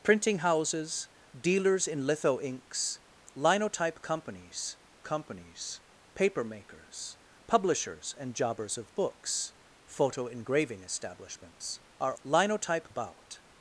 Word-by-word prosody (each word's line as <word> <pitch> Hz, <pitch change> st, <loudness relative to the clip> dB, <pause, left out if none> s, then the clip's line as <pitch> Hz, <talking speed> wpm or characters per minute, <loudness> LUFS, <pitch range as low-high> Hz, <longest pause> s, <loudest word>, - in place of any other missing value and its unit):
Printing 210 Hz, -1 st, +6 dB
houses, 160 Hz, -2 st, +2 dB, 0.3 s
dealers 190 Hz, +4 st, +5 dB
in 140 Hz, -3 st, -3 dB
"litho 150 Hz, -4 st, +3 dB
inks," 130 Hz, -2 st, -2 dB, 0.3 s
linotype 170 Hz, +2 st, +3 dB
companies 95 Hz, -, -5 dB, 0.3 s
companies, 95 Hz, -, -6 dB, 0.3 s
paper 195 Hz, -9 st, +3 dB
makers, 110 Hz, -3 st, -11 dB, 0.3 s
"publishers -, -, +2 dB
and 130 Hz, -4 st, -7 dB
jobbers 110 Hz, -2 st, -1 dB
of 110 Hz, -4 st, -11 dB
books," -, -, 0 dB, 0.3 s
"photo 130 Hz, -3 st, 0 dB
engraving" 120 Hz, -2 st, 0 dB
establishments 90 Hz, -, -7 dB, 0.2 s
are 130 Hz, 0 st, 0 dB
linotype 170 Hz, +2 st, +3 dB
about. -, -, -9 dB
150 Hz, 95 wpm, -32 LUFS, 120-175 Hz, 0.3 s, Printing